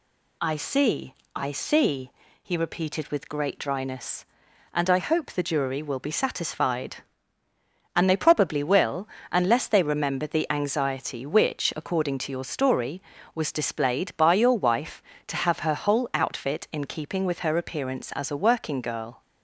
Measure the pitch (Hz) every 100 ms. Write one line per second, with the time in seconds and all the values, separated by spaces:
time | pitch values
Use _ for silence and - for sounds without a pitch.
0 | _ _ _ _ 165 156 - 277 277 143
1 | 131 _ _ - 139 139 - 302 233 135
2 | 131 _ _ _ _ 170 165 - 160 -
3 | 147 147 - 147 143 - 143 135 135 131
4 | - - - _ _ _ _ - 175 185
5 | - 339 - - 165 156 131 135 151 131
6 | 151 - 262 - 170 - 135 123 131 -
7 | _ _ _ _ _ _ _ _ _ -
8 | 185 190 - 339 185 151 147 190 117 143
9 | 220 - - 180 180 247 - 202 151 147
10 | 143 135 151 160 - 147 143 151 139 135
11 | - 120 135 202 147 - - - - 165
12 | 143 135 - 131 131 - 277 156 120 180
13 | - - - - 156 - 143 - 135 127
14 | 185 - 160 190 240 233 127 117 156 -
15 | - - - - 175 165 156 147 208 220
16 | 254 147 127 - 139 156 - 151 143 -
17 | 147 190 190 175 165 160 170 156 131 131
18 | - - 139 147 202 240 - 139 120 117
19 | 113 123 _ _